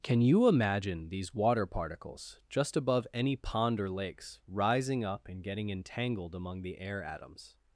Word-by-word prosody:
Can 120 -2 +3
you 165 - +8
imagine 100 - +3
these 95 0 -6
water 110 -1 +3
particles, 90 - -9
just 140 +4 0
above 130 -6 +2
any 130 +3 +1
pond 115 -2 0
or 100 - -1
lakes, 95 -2 -7
rising 120 +6 +1
up 95 +1 -6
and 90 0 -12
getting 105 +1 -5
entangled 95 -1 -4
among 90 0 -8
the 90 0 -9
air 100 +1 -6
atoms? - - -12
105 Hz, 165 wpm, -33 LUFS, 95-120 Hz, -, you